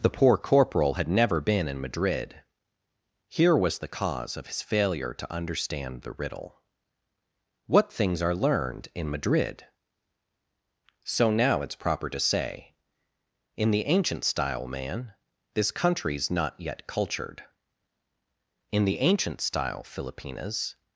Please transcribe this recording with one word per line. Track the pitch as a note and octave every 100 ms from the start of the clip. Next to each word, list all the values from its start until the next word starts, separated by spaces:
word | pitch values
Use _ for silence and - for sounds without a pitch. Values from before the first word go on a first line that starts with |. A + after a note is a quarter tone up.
The | A#2
poor | - C3+
corporal | G#2 - C#3 - E2+ D2
had | D2+ D#2
never | G2+ A#2 E2
been | D2 G#2 D#2
in | C#2
Madrid | C2+ E2 F#2+ C#2+ A#1+ - _ _ _ _ _ _ _ _ _
here | - E3+
was | C#3+ F2+ -
the | D2+
cause | - F#2+ C2 A1+
of | - -
his | -
failure | - G#2+ G2+ D#2+ B1+
to | - -
understand | E2+ E2+ D#2+ - D2+ C2+ B1+
the | B1+
riddle: | A1+ D2 - - _ _ _ _ _ _ _ _ _ _ _
what | - D#3 G#3+
things | - G2 F2
are | E2+
learned | F2 C#3 A2+ C2 A1 -
in | - D#2
Madrid! | D2+ G2 D#3 B1 - - _ _ _ _ _ _ _ _ _ _ _ _ _
"So | - - A2+
now | G#2+ C3 F2
it's | C#2
proper | - - D#2 D2
to | C#2
say" | - F#2+ B1 G1+ - _ _ _ _ _ _ _ _ -
"In | A2
the | G#2
ancient | A#2 F#3 - D2+
style, | - - C#2 B1 B1+
man! | C2+ C2+ F#2+ B2 - _ _ _
This | - G#2
country's | - F3 E3+ E2 C#2+ -
not | F2 D#2 -
yet | D#2+ - -
cultured! | - G2+ - G1+ G1+ - _ _ _ _ _ _ _ _ _ _ _ _
In | G#2
the | G2+ F#2+
ancient | C#3+ G3 - C#2
style, | - D2+ C2 G1+
Filipinas! | - - C2 - C2+ B1+ G2 A2 - - _